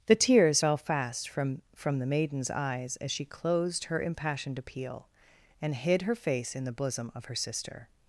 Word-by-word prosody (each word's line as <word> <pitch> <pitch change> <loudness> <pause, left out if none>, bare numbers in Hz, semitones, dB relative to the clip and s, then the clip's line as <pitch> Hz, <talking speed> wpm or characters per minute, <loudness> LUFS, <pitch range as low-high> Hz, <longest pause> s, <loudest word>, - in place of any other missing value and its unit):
'The 220 - +10
tears 215 - +8
fell 150 0 +5
fast 135 -4 -2
from 140 +1 -3
from 145 -2 -2
the 125 - -3
maiden's 145 -2 0
eyes 125 -3 -3
as 140 - -6
she 145 - -2
closed 170 +3 -1
her 160 -1 -2
impassioned 150 -4 -4
appeal, 130 0 -10 0.5
and 150 -1 -2
hid 180 +8 +2
her 235 +4 +1
face 125 - -2
in 130 0 -5
the 125 - -5
bosom 120 -2 -4
of 120 - -11
her 125 - -10
sister. 115 - -4
140 Hz, 185 wpm, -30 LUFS, 130-160 Hz, 0.5 s, The